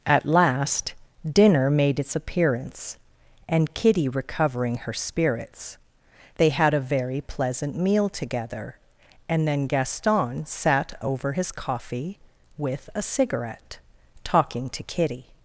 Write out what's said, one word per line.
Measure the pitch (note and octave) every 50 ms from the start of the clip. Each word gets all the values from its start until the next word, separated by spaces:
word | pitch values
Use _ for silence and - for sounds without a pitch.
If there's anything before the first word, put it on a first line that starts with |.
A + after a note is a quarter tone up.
| _
At | D3+ D3 C3+ -
last | C#3+ D#3 F3 F3+ D3 B2+ C3+ C#3 - - - - - - - - _ _ - - D#3+
dinner | C#3+ G3+ G#3 G#3+ F3+ C#3 C3 C#3
made | D3 D3 C#3+ C#3+ C3+ C#3+
its | C#3 - -
appearance, | D#3 - - - F3+ E3+ D3 B2 A#2+ C3 C3 - - - - - _ _ _ _ _ _ _ _ - -
and | - D#3+ E3 D#3 - -
Kitty | - - A3+ A3 F3+ D3 C3
recovering | B2+ C3+ - - - - D#3+ D3 B2+ B2 B2 A#2+ A#2+
her | A#2+ - - A#2+
spirits, | - - - - E3 E3 D3+ A#2 A#2 - - - - - - - _ _ _ _ _ _ _ _ - - - _
they | - E3 D#3
had | C3+ - D#3+ D3+
a | D3 D3
very | C3 B2+ D3 C3+ B2 B2+ C3 C#3+
pleasant | - - - - C3+ B2+ B2 - D3 D3 -
meal | D#3+ F3+ G3 G3+ G#3 G3+ G3
together, | - - D3 A#2+ - A#2+ A2+ A#2 - A2+ A2+ C3 - _ _ _ _ _ _ _ - - _ -
and | E3 D#3+ D#3
then | D3+ D3 C#3+ C#3
Gaston | C3 D3+ C#3 C3 - - - - G#3+ G#3+ G3+ - A#2 C3 D3 D#3
sat | - - - - D#3+ C#3 C#3 D3+ - - -
over | - C3 C3+ B2+ - C#3
his | C#3 F3+ F3+ -
coffee | - - - - B2+ A#2 - - B2 B2 C#3+ F3+ G3+ _ - - _ _ _ _ -
with | - D3 C3 C3 - - - -
a | G#3
cigarette, | - - - - C4 - - A#2+ A#2+ A2+ A2 - _ - - - _ _ - _ _ _ _ -
talking | - - - E3+ D3 - - A#2+ C3 C3
to | - - -
Kitty. | - - - E3+ D3+ B2 B2+ C3 - - _